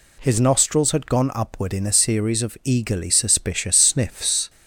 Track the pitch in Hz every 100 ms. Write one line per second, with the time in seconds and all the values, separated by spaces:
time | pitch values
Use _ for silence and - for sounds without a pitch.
0 | _ - 135 113 127 135 - 151 151 156
1 | - 123 135 - 110 - 95 95 101 -
2 | - 110 107 113 117 - 135 123 110 98
3 | 87 - 104 - - 90 95 - - 143
4 | 104 - - - - _